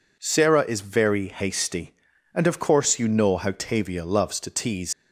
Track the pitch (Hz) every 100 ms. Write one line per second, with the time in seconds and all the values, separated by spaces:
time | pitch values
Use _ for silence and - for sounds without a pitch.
0 | _ _ - - 156 151 131 110 98 113
1 | 107 101 92 - 98 - - 90 82 _
2 | _ _ _ - 175 - - 147 - -
3 | 117 110 104 90 98 95 - 113 92 87
4 | 82 101 90 - - - 123 95 87 -
5 | _